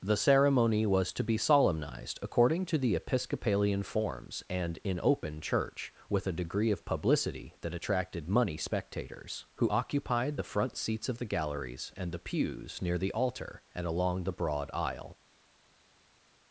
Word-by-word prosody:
The 105 +2 +2
ceremony 125 -5 +5
was 95 -2 +2
to - - -1
be 110 0 +1
solemnized 80 - +3
according 160 +10 +4
to 165 -4 +1
the 125 -8 +2
Episcopalian 100 -2 +1
forms 110 +1 -3
and 85 -2 -2
in 95 -3 -1
open 75 0 +1
church, - - -2 0.2
with 100 -1 +1
a 95 - 0
degree 90 +6 0
of 100 - -2
publicity - - +1
that 85 0 -4
attracted 90 -2 -2
money 100 -3 +2
spectators, 80 - -5
who - - +3
occupied 140 0 0
the - - -2
front 105 - -1
seats 110 -1 -2
of 125 -2 -3
the 120 - -3
galleries 75 - -4
and 90 -2 -5
the 85 - -5
pews 85 - -3
near 90 -1 0
the 95 +2 -1
altar 125 +2 -3
and 90 -1 -4
along 90 +2 0
the 95 - -1
broad 75 -5 -2
aisle. - - -4
95 Hz, 155 wpm, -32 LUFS, 85-115 Hz, 0.2 s, ceremony